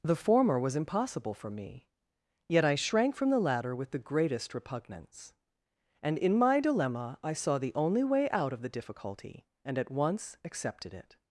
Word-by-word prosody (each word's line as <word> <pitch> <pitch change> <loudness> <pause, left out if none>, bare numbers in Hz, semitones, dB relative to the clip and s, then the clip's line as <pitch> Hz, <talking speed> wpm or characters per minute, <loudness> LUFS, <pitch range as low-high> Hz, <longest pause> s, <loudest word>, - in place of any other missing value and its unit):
The 170 +1 +3
former 220 - +4
was 135 +2 -1
impossible 165 - -3
for 110 +1 -11
me, 105 -2 -13 0.6
yet 165 -1 +5
I 145 - +5
shrank 220 - +2
from 270 -1 +1
the 270 -2 +4
latter 125 - 0
with 135 +1 -8
the 145 - -4
greatest 140 -1 -2
repugnance; - - -12 0.7
and 150 +2 -1
in 190 +4 +3
my 260 +3 +6
dilemma 130 - -1
I 155 0 -3
saw 150 -2 0
the 130 -2 -4
only 170 - +2
way 275 +1 +2
out 135 -2 0
of 125 -2 -9
the 125 - -8
difficulty 105 -4 -11 0.2
and 135 -1 -6
at 130 0 -2
once 155 +11 -2
accepted - - -7
it. - - -18
150 Hz, 180 wpm, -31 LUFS, -, 0.7 s, my